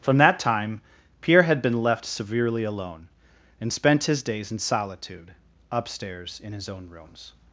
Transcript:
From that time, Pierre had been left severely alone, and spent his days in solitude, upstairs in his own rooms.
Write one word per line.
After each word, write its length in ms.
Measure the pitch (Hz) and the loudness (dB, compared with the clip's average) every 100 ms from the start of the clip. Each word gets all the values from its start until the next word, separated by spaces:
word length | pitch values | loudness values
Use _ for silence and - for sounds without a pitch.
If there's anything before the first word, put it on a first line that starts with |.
From 160 | - 135 | 4 6
that 220 | 151 - | 6 6
time, 420 | 120 110 107 110 _ _ _ _ | 0 0 -2 -8 _ _ _ _
Pierre 220 | - 175 | 4 6
had 180 | 165 147 | 6 2
been 220 | 120 117 | 2 0
left 220 | 117 113 | 0 0
severely 580 | - - 104 117 117 113 | -4 -8 -4 -2 -2 -2
alone, 440 | 110 104 92 80 85 _ _ _ _ _ | -4 -6 -10 -12 -20 _ _ _ _ _
and 140 | 113 | -8
spent 320 | - 147 147 | 2 4 4
his 180 | 151 147 | 2 -2
days 260 | 120 107 104 | -4 -6 -8
in 100 | 110 | -8
solitude, 720 | - 113 101 92 - 90 87 - _ _ _ | -2 -2 -2 -10 -14 -16 -18 -20 _ _ _
upstairs 680 | 120 - - 101 90 87 - | -4 -4 -12 -10 -10 -14 -14
in 120 | 107 | -12
his 160 | 101 95 | -12 -12
own 180 | 95 90 | -12 -14
rooms. 460 | 82 80 82 - _ _ | -18 -20 -20 -20 _ _